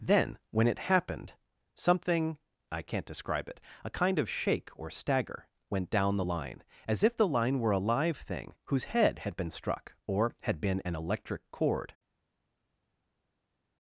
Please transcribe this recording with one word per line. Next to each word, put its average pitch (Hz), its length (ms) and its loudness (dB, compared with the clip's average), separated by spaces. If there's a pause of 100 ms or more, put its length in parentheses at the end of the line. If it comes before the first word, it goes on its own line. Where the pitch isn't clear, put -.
Then, 127 380 2 (100)
when 110 180 4
it - 220 -2
happened, 87 460 0 (400)
something, 170 640 2 (320)
I 82 100 -4
can't 92 240 -4
describe 76 420 -4
it - 140 -14 (220)
a - 80 -8
kind 185 260 0
of 131 120 0
shake - 460 -4
or 82 140 -8
stagger - 580 -2 (220)
went 95 220 0
down 101 260 2
the 95 80 0
line, 78 400 -4 (240)
as 110 160 2
if 226 160 2
the 208 100 4
line 131 320 2
were 113 140 4
a 95 120 2
live 139 320 0
thing, - 360 -8 (120)
whose 135 200 0
head 233 340 2
had - 160 -6
been 85 160 -2
struck, - 440 -6 (120)
or 107 260 2 (100)
had 82 180 -2
been 95 220 0
an 87 140 -2
electric 87 560 -4
cord. - 420 0 (1900)